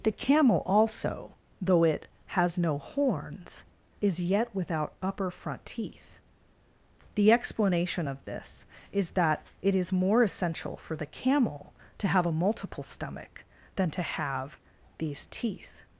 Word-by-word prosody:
The 220 - +3
camel 265 - +4
also, 215 +4 +1 0.3
though 180 -2 +5
it. 160 -2 +2 0.3
has 175 0 +3
no 160 -5 +1
horns, 280 - -3 0.3
is 190 -4 +1
yet 200 +7 +2
without 165 -5 -2
upper 190 0 -2
front 180 - -8
teeth. - - -9 1.0
The 210 0 +7
explanation 180 -8 +2
of 135 0 -7
this - - -9 0.3
is 200 -4 +1
that 160 -5 +1 0.2
it 195 +1 +3
is 185 0 +2
more 210 +6 +5
essential 180 -6 -1
for 160 - -7
the 150 -1 -8
camel 255 - 0 0.3
to 200 - 0
have 180 0 +4
a 160 -2 0
multiple 200 +6 -1
stomach - - -8 0.3
than 185 -4 +1
to 180 - -1
have 140 -4 -4 0.4
these 150 -3 -2
teeth. 230 -4 -5
185 Hz, 140 wpm, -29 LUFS, 165-205 Hz, 1.0 s, The